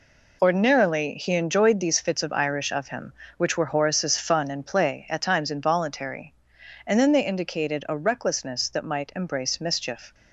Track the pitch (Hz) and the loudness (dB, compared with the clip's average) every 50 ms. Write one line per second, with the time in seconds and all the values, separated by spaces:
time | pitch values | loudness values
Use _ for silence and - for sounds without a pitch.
0 | _ _ _ _ _ _ _ _ 185 180 175 190 208 247 285 262 208 175 160 151 | _ _ _ _ _ _ _ _ 2 4 4 4 4 6 6 6 6 4 2 0
1 | 151 147 - 151 - 196 180 175 170 165 160 196 214 226 226 190 180 165 160 - | -2 -2 -6 -6 -2 0 0 0 0 2 2 4 6 6 4 4 0 0 0 0
2 | - 175 165 - 170 147 - - 143 143 143 143 139 - - 143 135 - - - | 0 -2 -2 -2 -4 -4 -2 -2 0 0 -2 -2 -4 -4 -4 -4 -6 -6 -12 -12
3 | - - - - - - - _ 175 160 - 175 160 131 - 151 151 156 151 - | -12 -14 -18 -20 -20 -20 -2 _ -2 0 0 -2 -2 0 2 2 2 4 2 0
4 | - 151 - - - - 170 156 143 139 139 143 139 - - 196 170 139 131 131 | 0 0 -2 -2 0 0 0 0 2 -2 -6 -8 -8 -2 0 2 2 2 0 -6
5 | - - 160 156 - 185 185 165 151 135 147 143 135 156 165 175 170 147 143 - | -8 -8 -6 -4 0 0 0 0 0 -2 -6 -2 0 2 2 2 0 -4 -6 -8
6 | 135 135 131 - - 156 _ _ _ _ _ _ - - - - - - 202 226 | -8 -8 -8 -12 -14 -18 _ _ _ _ _ _ -20 -20 -20 -16 -4 0 2 4
7 | 269 285 294 277 - - 190 185 175 - - 165 156 147 151 147 - - 156 147 | 4 6 4 4 2 0 -2 -4 -4 -4 -2 -4 -2 -2 -2 -4 -4 -4 -6 0
8 | 151 208 240 - - 196 160 - - 135 127 - - - - 151 - 156 147 143 | 0 -2 -2 0 -2 -2 -2 -2 -6 -8 -6 -6 -6 -4 -4 -6 -4 -4 -4 -4
9 | 143 - - - 180 160 151 135 127 - - - 160 170 - - - - 117 - | -6 -6 -6 -6 -6 -4 -4 -4 -4 -4 -4 -4 -4 -4 -4 -4 -4 -6 -8 -8
10 | - - _ _ _ _ | -12 -20 _ _ _ _